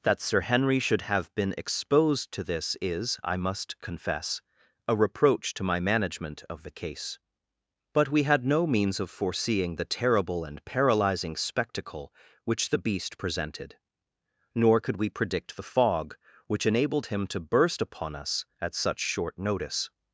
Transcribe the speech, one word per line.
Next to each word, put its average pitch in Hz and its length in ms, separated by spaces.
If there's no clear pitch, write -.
That 104 180
Sir 98 200
Henry 131 380
should 107 240
have 101 320
been 98 240
exposed - 720
to - 120
this 82 380
is, 92 420
I 92 140
must 92 440
confess, - 600
a 117 80
reproach 107 580
to - 100
my 90 160
management 87 720
of 80 140
the 78 80
case, - 480
but 147 160
we 147 140
had 139 200
no 147 220
means 104 340
of 95 120
foreseeing 92 640
the 82 160
terrible 92 520
and 76 220
paralyzing 104 720
spectacle - 760
which 113 240
the 110 80
beast - 400
presented, 78 580
nor 113 240
could 110 160
we 104 140
predict - 480
the 82 60
fog 87 520
which 104 180
enabled 135 420
him 101 200
to - 140
burst 131 400
upon 78 340
us - 300
at 85 140
such - 240
short - 380
notice. 90 520